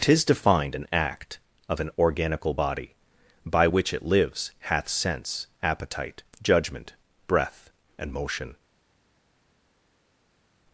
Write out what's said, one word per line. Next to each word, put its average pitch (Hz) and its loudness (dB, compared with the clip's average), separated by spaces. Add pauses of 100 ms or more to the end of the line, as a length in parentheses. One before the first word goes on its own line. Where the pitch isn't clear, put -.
'Tis 160 4
defined 82 4
an 69 -8
Act 80 -4 (320)
of 78 -2
an 78 -4
organical 80 0
body 69 -4 (500)
by 85 4
which 87 2
it - -8
lives, 85 2
hath - -4
sense, - -6 (160)
appetite, 80 -6 (220)
judgment, 82 0 (340)
breath, - -2 (260)
and 73 -8
motion. 67 -8 (2250)